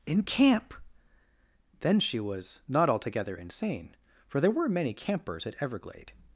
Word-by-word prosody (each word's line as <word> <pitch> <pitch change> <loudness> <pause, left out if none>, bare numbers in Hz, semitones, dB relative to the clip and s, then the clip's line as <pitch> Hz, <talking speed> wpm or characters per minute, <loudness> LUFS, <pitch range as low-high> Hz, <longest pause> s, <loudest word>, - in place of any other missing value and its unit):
In 185 +8 +2
camp! 245 +2 +5 1.1
Then 205 +2 +5
she 125 - +1
was 95 -3 -7
not - - +4
altogether 100 -1 -1
insane, 85 0 -6 0.3
for 140 - -1
there 185 +7 +5
were 335 +3 0
many 175 - 0
campers 105 - -5
at - - -8
Everglade. - - -8
155 Hz, 140 wpm, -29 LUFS, -, 1.1 s, camp